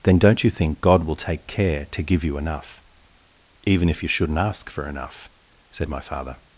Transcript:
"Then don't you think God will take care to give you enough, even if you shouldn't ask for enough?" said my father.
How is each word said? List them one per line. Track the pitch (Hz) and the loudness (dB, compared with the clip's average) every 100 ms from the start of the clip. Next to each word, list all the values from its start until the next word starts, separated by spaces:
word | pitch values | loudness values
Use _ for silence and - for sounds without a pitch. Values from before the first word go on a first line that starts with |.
"Then | - 92 | 6 6
don't | 104 110 | 6 6
you | 117 | 0
think | - 80 76 | 0 -2 2
God | 90 90 | 4 4
will | 80 | 4
take | 76 - 80 - | -6 -4 -6 -6
care | - 98 73 71 | -2 0 -2 -6
to | - | -8
give | 80 90 | 0 0
you | 78 71 | 0 -4
enough, | 78 73 - - _ _ _ _ _ _ _ _ | -6 -8 -12 -20 _ _ _ _ _ _ _ _
even | - 95 85 | 0 2 2
if | 80 | 0
you | 80 | -4
shouldn't | - 82 78 | -2 0 0
ask | 101 95 - | -2 -4 -8
for | - 71 | -10 -8
enough?" | 71 64 - - _ _ _ _ | -10 -12 -14 -20 _ _ _ _
said | - 76 | -8 -6
my | 69 | -6
father. | - 71 65 64 _ | -8 -10 -10 -14 _